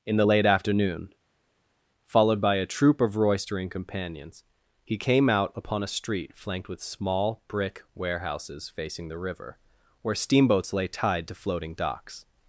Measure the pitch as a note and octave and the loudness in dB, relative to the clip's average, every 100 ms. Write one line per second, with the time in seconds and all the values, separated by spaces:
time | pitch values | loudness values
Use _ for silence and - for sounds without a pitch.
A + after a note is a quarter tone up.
0 | - G#2+ G#2 G#2+ G#2 F#2+ - G2+ G2+ E2 | 0 4 6 6 4 4 2 0 0 -2
1 | F2 _ _ _ _ _ _ _ _ _ | -10 _ _ _ _ _ _ _ _ _
2 | _ A2+ A2 G#2+ G2+ G2 F#2 - C#3+ D3 | _ 4 4 4 2 0 -2 4 4 4
3 | A2+ G#2 G#2 G2+ - G2 F#2 F#2 F#2 G2 | 0 2 2 2 -2 -6 -6 -8 -8 -8
4 | F2 D#2 D#2 - _ _ _ _ _ A2 | -8 -10 -14 -18 _ _ _ _ _ -4
5 | - B2+ C3+ G#2 G2 - - G#2 G2+ - | 2 4 4 4 0 -4 -6 -4 -4 -6
6 | - G2 D#2+ - - F#2 F#2 F2+ - - | -4 -4 -6 -12 -8 -8 -8 -12 -12 -6
7 | F#2+ F#2 G#2 A2+ _ G#2 F#2+ - _ - | -2 0 -2 -4 _ -4 -4 -6 _ -8
8 | F2+ F2 F2 D2 - D2 - - D#2 - | -6 -4 -6 -8 -10 -12 -12 -10 -10 -8
9 | D#2+ D#2+ F#2 E2+ A1+ - _ _ _ _ | -10 -8 -8 -8 -14 -18 _ _ _ _
10 | A2+ G#2 - C3+ C3 G2 - G2 F#2+ - | -4 -4 4 4 6 4 2 -4 -4 -2
11 | A2 F2 E2+ F#2 G2 F2 D#2+ D#2+ E2 A#1 | 0 0 -4 -8 -4 -4 -6 -4 -6 -6
12 | - - _ _ | -12 -20 _ _